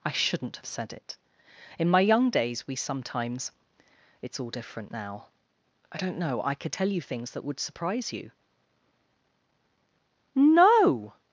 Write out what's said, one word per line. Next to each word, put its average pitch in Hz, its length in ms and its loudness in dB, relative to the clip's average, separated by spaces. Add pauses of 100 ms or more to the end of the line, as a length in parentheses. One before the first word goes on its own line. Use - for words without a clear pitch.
'I 151 60 -2
shouldn't - 460 -4
have - 80 -20
said - 280 -10
it. - 240 -18 (600)
In 165 120 2
my 185 120 6
young 226 280 4
days 120 380 -2
we 135 80 -6
sometimes 127 760 -6 (720)
It's - 180 -10
all 120 100 -6
different 117 420 -10
now.' 104 340 -8 (680)
'I 170 60 -12
don't 175 200 -4
know, 143 260 -2
I 139 100 -2
could - 200 -8
tell 190 180 -2
you 190 120 -2
things 123 300 -10
that - 140 -10
would 143 140 -6
surprise 202 540 -6
you.' 113 180 -10 (2000)
'No! 302 800 6 (180)